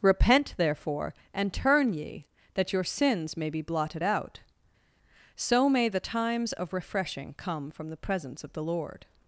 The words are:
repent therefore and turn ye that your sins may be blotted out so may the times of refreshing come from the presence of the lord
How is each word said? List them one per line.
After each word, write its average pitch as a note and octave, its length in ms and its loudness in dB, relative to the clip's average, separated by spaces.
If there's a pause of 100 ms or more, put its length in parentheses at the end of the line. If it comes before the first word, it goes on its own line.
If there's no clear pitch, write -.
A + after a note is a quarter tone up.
repent G#3+ 560 6
therefore D3+ 560 -2 (200)
and G3 200 -2
turn C4+ 400 4
ye D3+ 320 -8 (300)
that - 180 0
your F#3 100 2
sins F#3+ 540 0
may D#3 120 -2
be D#3 120 -4
blotted D#3 420 -2
out F#3 380 -2 (960)
so B3+ 320 4
may B3 200 4
the F#3+ 120 0
times A#3 540 -2
of F3+ 200 -6
refreshing F3+ 640 -4
come D#3 320 -6
from D#3+ 200 -10
the D#3+ 60 -8
presence D#3+ 480 -4
of - 100 -14
the D#3 100 -6
lord E3 420 -6 (220)